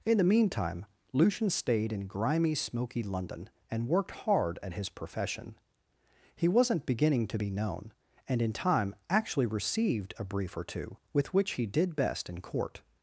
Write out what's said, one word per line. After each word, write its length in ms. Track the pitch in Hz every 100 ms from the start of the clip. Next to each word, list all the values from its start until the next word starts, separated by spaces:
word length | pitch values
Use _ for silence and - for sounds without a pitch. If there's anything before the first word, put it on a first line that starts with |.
In 140 | - 226
the 60 |
meantime, 640 | 180 220 214 - 85 85 98 _ _
Lucian 380 | 127 202 - 214
stayed 420 | - - 113 110
in 140 | 104 95
grimy, 480 | 98 113 165 165
smoky 480 | 151 - 117 123 120
London, 460 | 101 95 90 85 101 _ _
and 180 | 113 117
worked 240 | 180 185
hard 460 | - - 180 87 85
at 100 | 98
his 160 | 87 98
profession. 720 | - - - 101 - - 110 _ _ _ _ _ _ _
He 120 | - 170
wasn't 400 | 208 247 185 -
beginning 400 | 117 156 131 110
to 100 |
be 160 | 107 104
known, 420 | 98 107 82 - _ _ _ -
and 140 | 123
in 120 | 117
time 420 | 110 180 147 98 - -
actually 380 | 202 214 - 120
received 680 | 107 - - 226 113 98 -
a 60 |
brief 340 | 95 98 92 -
or 60 |
two, 360 | 87 90 73 107 _
with 200 | 139 -
which 200 | 190 196
he 140 | - 107
did 300 | 143 180 151
best 320 | 101 - -
in 120 | 87
court. 400 | - 135 - - _ _